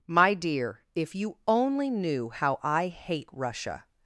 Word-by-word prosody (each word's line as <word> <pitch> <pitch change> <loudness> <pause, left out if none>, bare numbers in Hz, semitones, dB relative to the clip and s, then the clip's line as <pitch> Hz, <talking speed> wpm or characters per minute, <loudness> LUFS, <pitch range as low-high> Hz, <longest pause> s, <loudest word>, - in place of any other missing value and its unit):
My 175 +3 +8
dear, 155 -10 -2
if 160 -2 -2
you 200 0 -4
only 270 +5 +3
knew 155 - -1
how 135 +3 0
I 155 +4 +2
hate 170 -3 -6
Russia... 125 -4 -6
170 Hz, 150 wpm, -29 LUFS, 140-200 Hz, -, My